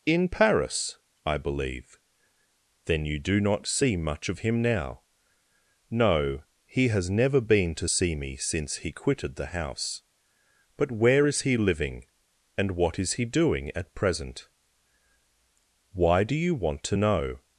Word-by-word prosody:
"In 175 Hz, +3 st, +3 dB
Paris, 215 Hz, +2 st, +2 dB, 0.3 s
I 75 Hz, -1 st, 0 dB
believe." 65 Hz, -3 st, -6 dB, 0.9 s
"Then 80 Hz, -2 st, 0 dB
you 75 Hz, 0 st, -3 dB
do 95 Hz, +8 st, +1 dB
not 105 Hz, 0 st, 0 dB
see 135 Hz, -6 st, +3 dB
much 80 Hz, 0 st, -4 dB
of 95 Hz, -, -4 dB
him 115 Hz, +1 st, 0 dB
now?" 75 Hz, -, -1 dB, 0.9 s
"No, 80 Hz, -, +2 dB, 0.2 s
he 130 Hz, -1 st, +2 dB
has 100 Hz, -6 st, 0 dB
never 130 Hz, +8 st, +4 dB
been 100 Hz, -8 st, +3 dB
to 85 Hz, -, -5 dB
see 85 Hz, 0 st, +2 dB
me 70 Hz, -2 st, -8 dB
since 75 Hz, -4 st, -2 dB
he -, -, -7 dB
quitted 65 Hz, -, -3 dB
the -, -, -7 dB
house." -, -, -5 dB, 0.7 s
"But -, -, 0 dB
where 125 Hz, +6 st, +5 dB
is 145 Hz, -2 st, +2 dB
he 130 Hz, -3 st, +2 dB
living? 75 Hz, -, -1 dB, 0.5 s
And 100 Hz, 0 st, 0 dB
what 85 Hz, 0 st, 0 dB
is 95 Hz, -3 st, +1 dB
he 120 Hz, -, -2 dB
doing 120 Hz, -, +1 dB
at -, -, -9 dB
present?" 65 Hz, -2 st, -3 dB, 1.4 s
"Why 90 Hz, 0 st, +4 dB
do 125 Hz, +7 st, -2 dB
you 175 Hz, +3 st, +1 dB
want 75 Hz, -, -3 dB
to 100 Hz, -, -1 dB
know?" 100 Hz, -11 st, +1 dB
95 Hz, 150 wpm, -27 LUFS, 75-120 Hz, 1.4 s, where